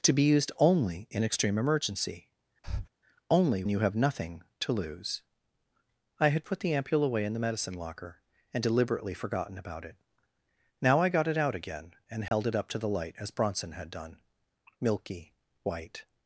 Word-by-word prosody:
"To 160 - +8
be 140 +1 +5
used 145 -1 +5
only 125 - +4
in 110 0 0
extreme 110 -1 +2
emergency. 135 -6 0 1.0
Only 155 - +4
you 100 0 +1
have 100 -2 +2
nothing 90 - -1 0.2
to - - 0
lose." - - -4 1.0
I 150 -1 +7
had 155 +1 0
put 195 -2 -4
the 175 - 0
ampule 145 +1 +2
away 115 -6 +1
in 105 - -3
the 115 0 -2
medicine 110 -4 -2
locker 85 0 -11 0.3
and 125 -1 -1
deliberately 120 +1 +1
forgotten - - -5
about - - -10
it. - - -14 0.8
Now 130 +4 +6
I 185 +1 +4
got 160 -3 +2
it 160 - +1
out 145 -4 +2
again 80 -1 -10
and 110 -1 -5
held 110 +2 0
it 115 -1 0
up 105 - -2
to - - -3
the 110 0 -3
light 85 -6 -3
as 105 0 -6
Bronson 105 -5 -1
had - - -11
done. - - -12 0.6
Milky, 100 -8 -3 0.3
white. 80 -1 -6
110 Hz, 175 wpm, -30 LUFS, 100-145 Hz, 1.0 s, To